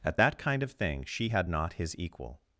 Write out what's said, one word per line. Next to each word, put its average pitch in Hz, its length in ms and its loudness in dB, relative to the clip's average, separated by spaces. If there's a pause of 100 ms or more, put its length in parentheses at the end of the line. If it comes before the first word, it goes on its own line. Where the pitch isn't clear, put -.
At - 160 0
that 120 220 4
kind 139 240 0
of 131 100 -4
thing, 73 320 -2
she - 240 -2
had 92 200 2
not 80 260 0
his 82 240 -4
equal. 67 440 -8 (180)